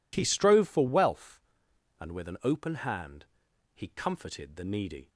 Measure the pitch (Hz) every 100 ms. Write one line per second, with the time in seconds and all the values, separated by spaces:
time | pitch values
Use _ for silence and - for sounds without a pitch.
0 | _ - - - 202 208 196 - 131 160
1 | 160 - - - _ _ _ _ _ _
2 | 80 87 85 90 127 151 160 156 131 98
3 | 78 73 - _ _ _ _ _ 92 -
4 | 185 185 - - 71 78 90 104 95 73
5 | 64